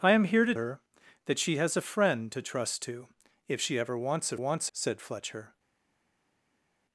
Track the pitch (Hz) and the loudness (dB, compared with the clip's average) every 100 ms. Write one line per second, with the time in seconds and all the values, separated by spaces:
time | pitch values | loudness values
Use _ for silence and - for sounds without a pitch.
0 | 185 214 190 226 233 208 117 135 _ _ | 8 6 6 4 4 0 -2 -6 _ _
1 | - _ - 139 - 147 160 180 - - | -20 _ -4 -2 0 0 0 0 -2 2
2 | 196 123 113 135 - 131 113 - - 120 | 2 2 -4 -8 -6 -4 -4 -6 -8 -10
3 | 131 _ _ _ - 131 - 127 120 120 | -14 _ _ _ -6 -4 -2 -2 -2 -2
4 | 127 160 - 120 131 160 - - 135 107 | -2 -4 -4 -4 -2 -2 -4 -4 -4 -4
5 | - 107 - 110 107 _ _ _ _ _ | -8 -10 -8 -12 -16 _ _ _ _ _
6 | _ _ _ _ _ _ _ _ _ | _ _ _ _ _ _ _ _ _